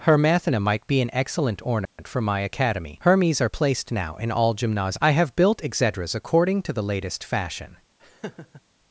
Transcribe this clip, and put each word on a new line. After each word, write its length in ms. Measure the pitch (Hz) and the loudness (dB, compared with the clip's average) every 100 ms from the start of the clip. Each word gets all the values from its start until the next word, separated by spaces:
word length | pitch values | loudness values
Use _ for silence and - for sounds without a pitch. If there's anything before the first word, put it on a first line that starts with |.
"Hermathena 540 | - 151 151 175 - 113 | 6 4 4 2 2 0
might 280 | 101 107 - | 0 -2 0
be 120 | 135 | 0
an 100 | 120 | 0
excellent 480 | 123 135 - 135 104 | -2 -4 -2 -2 -2
ornament 440 | 131 113 95 - - | -2 -2 -4 -10 -8
for 140 | 131 | -2
my 180 | 107 98 | -2 -2
Academy, 580 | 98 - 127 98 78 76 | -4 -2 -2 -2 -8 0
Hermes 380 | 175 190 175 147 | 2 4 4 2
are 100 | 117 | -2
placed 440 | - 143 131 - | 0 0 0 -2
now 240 | 113 80 | -4 -4
in 160 | 78 117 | -6 -4
all 220 | 113 117 | 2 0
Gymnasia... 440 | 110 117 104 95 - | 2 -2 0 -2 0
I 80 | 151 | 2
have 240 | 147 156 | 2 2
built 260 | - 185 220 | 4 2 2
exedras 540 | 151 - 117 101 85 | -4 0 0 0 -6
according 480 | - - 165 180 196 | -6 2 2 2 0
to 80 | - | -2
the 120 | 113 | -4
latest 400 | 104 98 92 - | -2 -2 -4 -8
fashion. 540 | - 113 85 - - - _ _ - _ - - 151 139 _ _ _ | -6 -4 -4 -8 -14 -18 _ _ -20 _ -14 -14 -20 -20 _ _ _